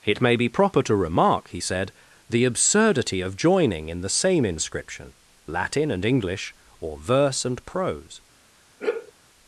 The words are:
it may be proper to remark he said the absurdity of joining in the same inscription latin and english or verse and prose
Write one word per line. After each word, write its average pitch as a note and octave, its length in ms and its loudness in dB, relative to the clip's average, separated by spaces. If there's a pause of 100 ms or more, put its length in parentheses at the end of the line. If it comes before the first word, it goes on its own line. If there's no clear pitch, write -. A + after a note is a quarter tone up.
it G#2 180 0
may A#2+ 140 6
be A#2 140 0
proper F#3+ 320 2
to A#2 140 2
remark G2 540 0
he F#2 100 -10
said F#2 320 -4 (380)
the A#2+ 160 2
absurdity B2+ 760 2
of F#2+ 140 -6
joining A2 540 2
in F2 120 -6
the F#2+ 80 -6
same F#3 360 2
inscription D#2 680 -6 (320)
latin F#2+ 460 -2
and F2+ 120 -2
english G#2 520 0 (240)
or D#2 180 -8
verse C3 480 0
and B2+ 220 -6
prose G2+ 540 -8 (1300)